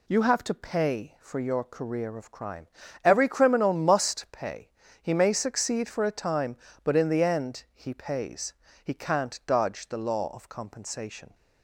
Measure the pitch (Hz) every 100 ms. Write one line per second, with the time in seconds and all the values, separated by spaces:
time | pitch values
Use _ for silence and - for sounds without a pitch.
0 | _ 214 226 240 - 185 - 175 156 120
1 | 104 _ - 139 127 127 120 - 123 120
2 | 113 110 - - 107 85 80 - - -
3 | 175 196 262 - 262 247 208 175 160 202
4 | - - - - 117 62 - _ - -
5 | - 170 190 208 262 - - 233 233 -
6 | 208 208 175 156 127 123 - - - 147
7 | 160 156 175 165 127 123 _ _ - 127
8 | - 139 101 - - _ _ _ - 139
9 | - 151 127 - - 127 104 98 - 117
10 | 113 110 95 - - - 104 117 98 -
11 | 110 - - _ _ _